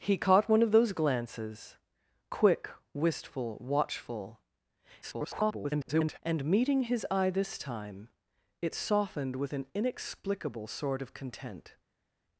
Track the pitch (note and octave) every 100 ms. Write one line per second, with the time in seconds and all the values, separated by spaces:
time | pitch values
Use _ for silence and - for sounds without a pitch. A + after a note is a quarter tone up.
0 | - G3 F#3+ F#3+ G#3+ A3 A3+ G#3+ A#3 F3
1 | D3+ B2+ A#2+ - G#2+ G#2+ - - _ _
2 | _ _ _ - G#3 E3+ - - _ C#3
3 | E3 - - C3+ A#2 G#2+ B2 C#3+ - -
4 | - A#2 G2 A2+ _ _ _ _ _ -
5 | - - D#3 - G#3+ A2+ G2 D3+ - D#3
6 | D#3 - E3 E3 C#3 G3+ B3+ C#4 A#3 A#3
7 | - F#3+ F#3+ F#3 G3 - C#3+ A2+ G#2 F#2+
8 | A2 _ _ _ _ _ A#2 - - G#3
9 | G3 D3+ C3+ B2+ C#3 C#3 - G3+ B3 -
10 | - - G3 G3+ C#3+ A#2 G#2+ - C#3+ C3+
11 | C3 - C3+ - B2 F#2 - - _ _
12 | _ _ _